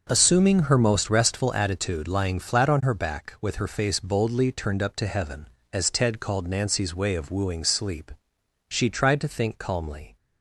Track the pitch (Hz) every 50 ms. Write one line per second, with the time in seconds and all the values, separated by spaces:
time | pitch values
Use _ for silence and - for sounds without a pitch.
0 | _ - 123 - - - 175 180 190 196 196 190 156 135 139 127 117 104 104 98
1 | - - 107 110 120 - - - 131 123 113 104 104 98 98 - - - 90 78
2 | 78 82 92 98 98 92 92 87 - - - 120 131 147 151 139 131 135 117 90
3 | - 78 76 73 _ - - _ - 101 - - 104 92 - - 107 104 95 -
4 | - 90 101 98 110 117 120 123 131 131 127 - - 107 98 98 98 101 _ -
5 | 120 98 - 104 90 73 69 73 76 - - _ _ _ - 98 85 - - -
6 | 123 120 110 107 - - 101 98 87 87 95 98 104 101 - - 98 85 82 87
7 | 98 104 92 85 78 76 87 98 98 92 85 80 78 - - - 107 101 87 71
8 | - - - _ _ _ _ _ _ _ _ _ _ _ - - 127 113 - -
9 | 135 135 143 143 - 147 - - 117 110 - _ - - 95 87 82 76 73 73
10 | 78 - - _ _ _ _ _